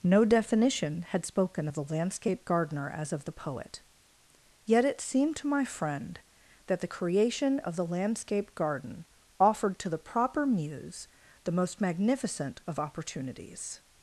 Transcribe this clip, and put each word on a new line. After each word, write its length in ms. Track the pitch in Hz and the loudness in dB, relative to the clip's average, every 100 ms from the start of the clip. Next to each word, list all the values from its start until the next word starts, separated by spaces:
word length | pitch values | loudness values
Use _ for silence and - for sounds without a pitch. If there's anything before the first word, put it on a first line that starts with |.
No 220 | 180 196 | 6 6
definition 760 | 220 226 214 220 247 - 151 160 175 | 8 6 4 4 4 2 -2 -4 -4
had 160 | 185 | -4
spoken 420 | - - 185 - 151 | 0 0 0 0 -4
of 80 | |
the 100 | 147 | -4
landscape 640 | 143 160 175 - - 180 - | -2 -2 -2 -2 -2 -4 0
gardener 440 | 170 156 147 139 | 0 2 -4 -6
as 220 | 165 151 | -6 -6
of 140 | 151 160 | -6 -8
the 60 | |
poet; 500 | - 156 127 - - _ _ _ _ _ _ _ _ - | -10 -8 -8 -10 -16 _ _ _ _ _ _ _ _ 4
yet 200 | 226 269 | 4 4
it 160 | - | 0
seemed 340 | - 262 294 302 | 0 2 2 0
to 100 | 294 | 0
my 180 | 285 262 | 0 0
friend 540 | - 156 143 156 175 _ _ - - - | -2 -4 -2 -8 -12 _ _ -20 -20 -4
that 120 | 180 | -2
the 80 | 175 | -2
creation 720 | - 175 190 233 - 277 277 | -4 0 4 2 2 0 0
of 160 | - 165 | -2 -4
the 100 | 165 | -2
landscape 680 | 175 202 226 - 202 202 | -2 -2 -2 -2 -4 -4
garden 520 | - 156 139 127 165 - _ _ _ | -2 -2 0 -6 -14 -16 _ _ _
offered 380 | 196 214 208 185 | 6 6 0 0
to 80 | 190 | -4
the 100 | 160 | -4
proper 480 | - 233 247 302 285 | -2 0 0 2 2
Muse 600 | 208 151 143 - - - _ - - | 2 0 -6 -12 -14 -18 _ -20 -8
the 80 | - | -2
most 280 | 170 180 - | 0 0 0
magnificent 800 | 190 170 208 262 - - 139 - - | -2 0 0 0 -2 -4 -6 -8 -8
of 120 | 147 | -6
opportunities. 1040 | 147 160 160 131 131 - - - - - _ _ | -6 -8 -10 -8 -8 -10 -14 -14 -14 -14 _ _